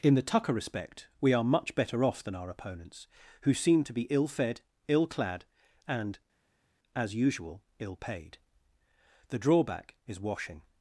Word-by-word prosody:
In 145 -2 +8
the 130 - +3
tucker 230 +1 +2
respect - - -7
we 135 -2 +6
are 120 -2 +4
much 120 - +2
better 120 +2 +1
off 130 - +1
than 100 - -7
our 90 0 -9
opponents, 90 -1 -13 0.4
who 140 - +4
seem 165 +2 +5
to 120 - -11
be 120 0 -3
ill 145 +1 +3
fed, 120 -5 -2 0.3
ill 150 +2 +5
clad, 90 - -4 0.4
and, 105 -5 -3 0.8
as 110 -4 -2
usual, 105 - 0 0.2
ill 95 -4 -8
paid... 90 -5 -10 0.9
The - - -3
drawback 160 +3 +2
is 105 -6 -10
washing... 100 -6 -6
120 Hz, 160 wpm, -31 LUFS, 95-140 Hz, 0.9 s, In